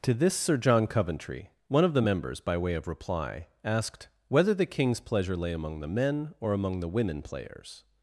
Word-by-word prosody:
To 130 -3 +3
this 180 +10 +4
Sir 175 -4 +3
John 115 -3 +5
Coventry, - - -3 0.2
one 145 +5 +5
of 185 -3 +4
the 130 - +5
members, 90 - 0
by 85 - -2
way 90 0 -1
of 80 -3 -5
reply, 85 +1 -6 0.2
asked 110 +1 -2 0.2
"Whether 170 - +6
the 190 -2 +2
king's 125 -8 0
pleasure 95 -6 -1
lay 85 0 -3
among 80 -2 -6
the 75 - -8
men 140 - -1
or 110 -3 -1
among 95 -2 -2
the 85 - -5
women 95 -6 -1
players?" - - -13
110 Hz, 200 wpm, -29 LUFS, 85-140 Hz, 0.2 s, Whether